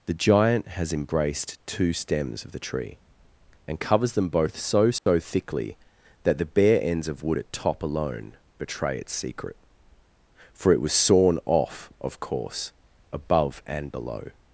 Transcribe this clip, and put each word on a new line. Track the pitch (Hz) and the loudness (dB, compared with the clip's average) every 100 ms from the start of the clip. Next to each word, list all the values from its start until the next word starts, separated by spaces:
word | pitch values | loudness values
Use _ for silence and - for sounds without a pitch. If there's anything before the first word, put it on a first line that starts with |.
| - | -4
The | |
giant | 82 - 104 113 120 - | 0 6 6 6 2 -2
has | 90 82 | -6 -4
embraced | 78 69 80 73 73 - - - | -2 -2 0 0 -4 -10 -12 -12
two | - 87 | -2 0
stems | 82 - 76 67 55 | 0 -4 -2 -2 -8
of | - | -12
the | - | -12
tree, | - 64 60 - _ _ - _ - - - | -8 -8 -8 -14 _ _ -20 _ -20 -18 -10
and | 78 | -8
covers | - 107 120 | 2 2 4
them | - 92 | 0 0
both | 80 80 - | 2 0 -2
so | - 104 113 | 0 4 4
so | - - 85 | 2 2 2
thickly | - 98 - 71 53 - _ _ _ _ | 2 -4 -2 -6 -6 -12 _ _ _ _
that | 87 73 | -2 0
the | |
bare | 80 - 101 113 | 0 4 6 4
ends | 82 82 78 | 2 -2 -4
of | 69 | -6
wood | 76 78 | -4 -4
at | - | -4
top | - 87 73 | -4 -4 -2
alone | 80 76 73 57 53 - _ _ | -4 -2 -4 -6 -12 -20 _ _
betray | - - 73 65 | -10 -4 -4 -4
its | - | -8
secret; | - 67 - 50 - _ _ _ _ _ _ _ _ - | -10 -10 -10 -12 -14 _ _ _ _ _ _ _ _ -20
for | - 95 | 0 4
it | 76 | 4
was | 76 | 2
sawn | - - 95 92 85 - | 0 4 6 6 2 2
off, | 80 65 - - - | 0 0 -8 -18 -10
of | 67 - | -10 -8
course, | - 65 50 - - _ _ _ _ | -8 -6 -6 -10 -12 _ _ _ _
above | 73 - 82 73 - - | -12 2 2 2 -4 -10
and | 76 73 | -8 -8
below. | 64 58 55 50 _ _ | -8 -8 -10 -12 _ _